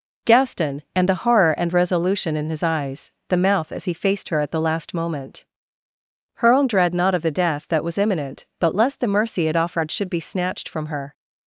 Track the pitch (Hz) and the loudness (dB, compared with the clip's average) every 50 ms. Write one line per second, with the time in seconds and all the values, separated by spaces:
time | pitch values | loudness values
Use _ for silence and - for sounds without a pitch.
0 | _ _ _ _ _ - 226 254 269 - - - 165 143 139 143 _ _ _ 185 | _ _ _ _ _ 4 4 4 4 0 -2 -2 -2 -2 -2 -6 _ _ _ 0
1 | 185 180 185 165 - 240 240 214 175 160 156 - 175 170 175 175 180 180 190 170 | 2 2 0 0 2 2 4 6 4 4 2 0 -2 0 2 2 2 2 0 0
2 | 170 185 196 - - 175 151 156 151 156 160 151 175 165 160 151 143 135 139 - | 0 0 0 0 -2 -2 -2 -2 -2 -4 -4 -2 -2 -2 0 -2 -4 -6 -8 -10
3 | - - _ _ _ _ 185 180 180 196 202 180 156 - - 175 - 175 165 - | -12 -14 _ _ _ _ 0 2 2 2 2 0 -2 -4 -6 -4 -4 -4 -4 -2
4 | - 196 202 202 - - 170 151 147 - - 160 160 160 160 165 - - - 170 | 0 0 0 0 -2 -2 0 -2 0 0 0 0 0 0 0 -2 -4 -4 -4 -4
5 | 165 170 160 143 135 131 - - _ _ _ _ _ _ _ _ _ _ _ _ | -2 -2 -4 -6 -8 -10 -12 -16 _ _ _ _ _ _ _ _ _ _ _ _
6 | _ _ _ _ _ _ _ - - 233 247 277 285 240 - 190 180 175 175 175 | _ _ _ _ _ _ _ 2 4 4 4 4 2 2 2 2 2 2 2 2
7 | 180 190 180 170 160 160 143 185 180 170 151 147 - _ 170 156 - 170 - 196 | 2 2 0 0 -2 -2 0 0 0 0 -2 -4 -4 _ -2 -2 0 -2 -2 0
8 | 202 220 190 160 143 135 147 - - _ _ _ 180 165 - 196 226 277 - _ | 0 0 0 -2 -4 -6 -10 -14 -18 _ _ _ 0 0 2 2 0 0 0 _
9 | 254 208 196 202 226 226 - - 160 156 160 170 165 175 - 170 160 156 - - | -2 0 0 0 0 0 -2 -2 0 0 0 0 -2 -2 -2 -4 -4 -4 -4 -4
10 | 202 180 - 165 - - - 185 180 185 185 - - - - 160 151 151 160 143 | -4 -2 -2 -4 -4 -4 -4 -2 -4 -4 -4 -8 -10 -8 -8 -8 -6 -6 -6 -8
11 | 139 139 _ _ _ _ _ _ _ | -8 -10 _ _ _ _ _ _ _